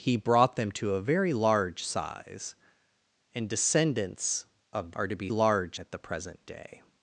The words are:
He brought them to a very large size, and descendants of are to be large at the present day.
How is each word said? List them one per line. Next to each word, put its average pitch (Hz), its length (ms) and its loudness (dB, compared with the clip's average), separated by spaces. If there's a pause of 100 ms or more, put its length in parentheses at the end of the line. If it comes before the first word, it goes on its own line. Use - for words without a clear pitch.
He 123 160 2
brought 120 380 6
them 110 160 -2
to 101 240 -2
a 95 60 -2
very 170 300 0
large 107 520 2
size, - 720 -8 (800)
and 113 120 -2
descendants 113 1000 0 (260)
of 92 220 -6
are 104 120 -2
to 101 80 -4
be 95 140 -6
large 107 520 2
at - 140 -12
the 90 60 -10
present 85 460 -10
day. - 400 -16 (180)